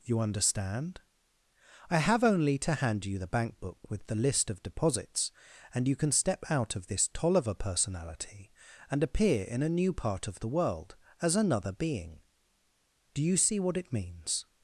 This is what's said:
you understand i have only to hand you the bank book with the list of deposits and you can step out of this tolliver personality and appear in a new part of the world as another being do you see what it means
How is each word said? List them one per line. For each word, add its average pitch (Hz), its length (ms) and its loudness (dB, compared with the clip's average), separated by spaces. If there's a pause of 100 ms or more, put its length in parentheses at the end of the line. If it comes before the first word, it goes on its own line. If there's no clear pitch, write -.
you 117 160 0
understand 107 800 -2 (880)
i 175 80 4
have 214 260 4
only 160 360 6
to 160 160 2
hand 107 300 0
you 98 140 -4
the 90 80 -6
bank 117 340 -2
book 92 180 -10 (120)
with 104 160 -8
the 110 100 -4
list 123 340 2
of 95 120 -6
deposits - 720 -2 (420)
and 127 140 0
you 135 80 2
can 147 160 0
step - 380 0
out 139 260 0
of 95 100 -8
this - 220 -2
tolliver 156 460 2
personality 90 960 -6 (380)
and 143 120 0
appear 156 420 2
in 120 180 -2
a 156 80 0
new 175 220 2
part 101 360 -4
of 98 120 -10
the 113 80 -6
world 113 480 -2 (240)
as 170 160 2
another 127 360 2
being 95 500 -6 (920)
do 143 100 -2
you 175 140 2
see 208 220 2
what 180 180 0
it 180 160 -6
means 87 540 -4 (180)